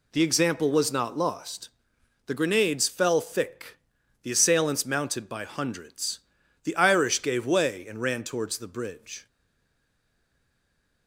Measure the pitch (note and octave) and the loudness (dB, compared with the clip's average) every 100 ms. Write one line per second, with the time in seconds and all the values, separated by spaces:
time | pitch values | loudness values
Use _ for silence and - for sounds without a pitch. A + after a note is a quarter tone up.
0 | _ D3 D#3+ - E3+ E3 D3+ C#3+ C#3+ C3+ | _ 0 2 4 2 4 4 4 2 0
1 | A#2 B2 E3+ - - - - _ _ _ | -2 0 -2 -2 -12 -14 -16 _ _ _
2 | _ _ - B2+ D#3+ G#3+ G3 C#3 - - | _ _ -8 -2 0 2 2 0 -2 2
3 | F3+ E3 - - D3 - - - _ _ | 4 4 2 -2 -2 -6 -20 -20 _ _
4 | _ _ A#2+ A#2+ - E3 D#3 C#3 C3 C#3 | _ _ -4 2 4 4 2 -2 -2 -2
5 | C#3+ B2 G2+ A2 G2+ - C#3 F#2 D#2 - | -2 -6 -8 -10 -8 -6 -6 -6 -14 -8
6 | - - _ _ _ _ - E3 F#3 F#3+ | -8 -8 _ _ _ _ -6 4 4 6
7 | C3 - C#3+ B2 A#2 F#3 D3 G2 F#2+ G#2+ | 4 0 0 -2 2 2 2 -2 -12 -4
8 | B2+ A#2+ A2 B2 A2 - G#2+ G#2 A2+ E2+ | -4 -4 -6 -6 -4 -6 -8 -8 -8 -10
9 | - - - _ _ _ _ _ _ _ | -16 -18 -18 _ _ _ _ _ _ _
10 | _ _ _ _ _ _ _ _ _ _ | _ _ _ _ _ _ _ _ _ _